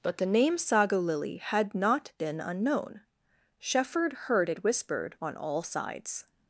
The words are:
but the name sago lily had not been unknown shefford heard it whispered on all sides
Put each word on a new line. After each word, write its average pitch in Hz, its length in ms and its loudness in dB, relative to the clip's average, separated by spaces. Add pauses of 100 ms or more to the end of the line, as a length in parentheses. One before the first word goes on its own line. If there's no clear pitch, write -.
but 180 140 -2
the 190 80 2
name 247 320 4
sago 208 420 4
lily 156 380 -2
had 208 380 -2
not 220 420 2
been 156 240 -4
unknown 208 600 -2 (580)
shefford 277 540 0
heard 208 380 2
it 180 140 -4
whispered - 600 -2
on 156 160 -6
all 156 240 -2
sides - 640 -8 (240)